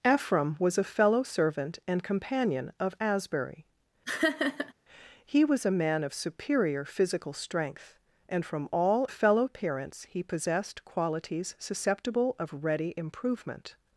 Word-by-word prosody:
Ephraim 180 - +4
was 180 +3 +3
a - - +4
fellow 215 +4 +5
servant 155 - 0
and 180 0 0
companion 200 - -1
of 190 0 -1
Asbury. 195 -6 -1 1.6
He 295 +1 +6
was 280 -6 +2
a 200 - +4
man 155 -4 +2
of 140 - -4
superior 170 - 0
physical 180 -1 -1
strength, 150 0 -5 0.3
and 180 -3 -1
from 150 -3 -5
all 205 +9 +4
fellow 220 0 +5
appearance, 165 - -5
he 180 - -5
possessed 175 +2 -2
qualities 165 0 -3
susceptible 240 +5 0
of 155 -3 -7
ready 160 +2 0
improvement. 170 +10 -5
180 Hz, 125 wpm, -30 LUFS, 160-215 Hz, 1.6 s, He